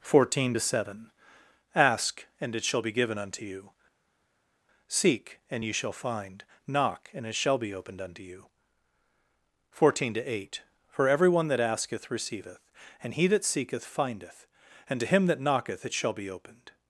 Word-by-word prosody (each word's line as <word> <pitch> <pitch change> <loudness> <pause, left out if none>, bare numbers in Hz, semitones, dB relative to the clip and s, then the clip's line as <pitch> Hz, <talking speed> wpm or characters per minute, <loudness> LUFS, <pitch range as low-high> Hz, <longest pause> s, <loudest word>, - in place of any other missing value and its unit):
Fourteen 130 -3 +4
to 115 - -1
seven 105 +3 -2 0.7
Ask, - - +4
and 115 - -6
it 115 - -4
shall - - +2
be 115 -1 -4
given 115 -3 0
unto 100 +1 -8
you; 95 0 -12 1.2
seek, - - +2
and 115 -2 -5
ye 110 - -3
shall - - -2
find; 105 -6 -7 0.2
knock, - - 0
and - - -9
it 110 - -7
shall 135 +2 +2
be 110 -4 -6
opened 95 0 -11
unto 90 -2 -12
you. 95 0 -17 1.2
Fourteen 110 - +3
to 110 - -2
eight 100 -3 -7 0.2
For 135 - +1
every 160 +7 +6
one 170 -2 +3
that 125 -4 +2
asketh, 110 -2 -2
receiveth; - - -7 0.3
and - - -8
he 170 +5 +4
that 200 0 +3
seeketh, 125 -4 -1
findeth; 115 - -6 0.4
and 135 -3 -2
to 115 - -1
him 190 0 +5
that 165 -5 +2
knocketh, 135 -3 -1
it - - -6
shall - - 0
be 100 -2 -9
opened. 90 -2 -16
115 Hz, 165 wpm, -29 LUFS, 100-135 Hz, 1.2 s, every